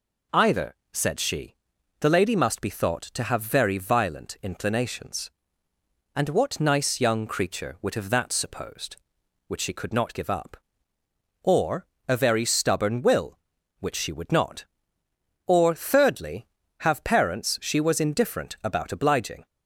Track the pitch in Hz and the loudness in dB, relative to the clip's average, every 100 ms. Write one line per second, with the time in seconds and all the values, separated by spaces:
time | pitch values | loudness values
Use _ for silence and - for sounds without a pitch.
0 | _ _ _ 165 220 107 65 _ _ - | _ _ _ 4 4 2 -2 _ _ -4
1 | 98 71 - 80 - _ _ _ _ _ | -2 -2 -4 -4 -8 _ _ _ _ _
2 | 151 175 208 214 117 - 104 - 92 85 | 4 4 4 4 2 0 -6 0 0 0
3 | - - 113 120 110 143 107 98 95 120 | -8 -8 -2 -2 0 2 2 0 2 2
4 | 98 71 58 - 101 87 104 113 123 - | 2 -4 -14 -10 -10 -4 -2 0 -2 -6
5 | - - - _ _ _ _ _ _ _ | -10 -10 -12 _ _ _ _ _ _ _
6 | _ - 147 165 277 - 151 143 - - | _ -4 -2 0 -2 0 2 2 0 0
7 | 120 113 107 - 92 - 67 - 101 113 | 2 2 -4 -4 -4 -4 -10 -6 -6 -6
8 | 98 123 - - - - - - - - | -2 -2 0 -6 -6 -10 -14 -12 -16 -16
9 | _ _ _ _ _ 90 - - 90 113 | _ _ _ _ _ -6 -6 -6 -4 -2
10 | 113 - - 92 - - _ _ _ _ | -2 -6 -4 -4 -6 -20 _ _ _ _
11 | _ _ _ _ - 165 82 143 _ _ | _ _ _ _ 2 2 2 -4 _ _
12 | - 127 123 113 117 - - 95 104 120 | -2 2 4 2 2 0 0 2 0 2
13 | 175 202 76 _ _ _ _ _ - - | 2 2 0 _ _ _ _ _ -8 -6
14 | - 73 85 160 107 - - _ _ _ | -6 -8 0 0 0 -8 -20 _ _ _
15 | _ _ _ _ - 175 170 160 - 269 | _ _ _ _ 2 4 4 2 2 4
16 | 285 117 78 87 - _ _ _ 160 151 | 4 2 -8 -10 -12 _ _ _ 0 0
17 | - 226 98 95 - - - 151 160 156 | 2 2 2 0 -4 -6 -2 0 2 2
18 | 151 151 233 - 71 - 110 80 76 92 | 0 2 0 -2 -8 -6 -4 -4 -4 0
19 | 143 139 101 - - _ | 2 2 -2 -14 -18 _